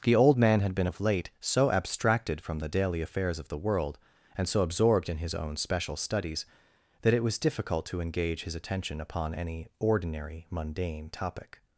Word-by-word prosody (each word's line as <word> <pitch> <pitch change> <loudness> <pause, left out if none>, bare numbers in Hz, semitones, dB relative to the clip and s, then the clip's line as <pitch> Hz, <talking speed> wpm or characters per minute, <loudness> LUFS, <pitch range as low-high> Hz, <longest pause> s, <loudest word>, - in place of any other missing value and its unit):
The 120 -2 +6
old 140 +2 +9
man 110 -3 +7
had 100 -1 0
been 95 -1 +1
of 90 - -3
late 100 -4 +1
so - - +4
abstracted 110 -9 +1
from 80 -3 -6
the 80 0 -5
daily 90 -1 0
affairs 90 +1 -2
of 80 - -12
the - - -5
world, 75 -4 -1 0.4
and 95 - -1
so 100 +4 +2
absorbed 95 +5 +4
in 85 - -3
his 85 +1 -4
own 75 -1 -5
special - - -1
studies, 85 -7 -2 0.6
that 115 - +5
it 120 -1 +4
was 115 -1 +1
difficult 120 - -1
to 90 - -4
engage 85 0 -2
his 85 -3 -6
attention 85 -2 -5
upon 80 0 -5
any 80 -2 -6
ordinary, 80 -7 -1
mundane 80 -1 -5
topic. - - -8
85 Hz, 190 wpm, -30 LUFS, 80-105 Hz, 0.6 s, old